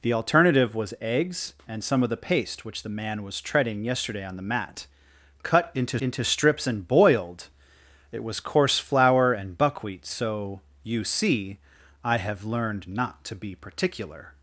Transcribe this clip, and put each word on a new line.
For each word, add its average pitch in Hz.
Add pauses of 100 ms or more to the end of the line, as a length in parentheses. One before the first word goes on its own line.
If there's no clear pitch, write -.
The 117
alternative 131
was 110
eggs 151 (140)
and 110
some 131
of 120
the 113
paste -
which 107
the -
man 107
was 98
treading 113
yesterday 113
on 92
the 92
mat 104 (580)
cut 170
into 123
into 127
strips -
and 104
boiled! 117 (640)
It 113
was 113
coarse -
flour 127
and 95
buckwheat, 110
so, 104 (200)
you 110
see, 107 (460)
I 117
have 98
learned 110
not 110
to 107
be 95
particular! 85 (100)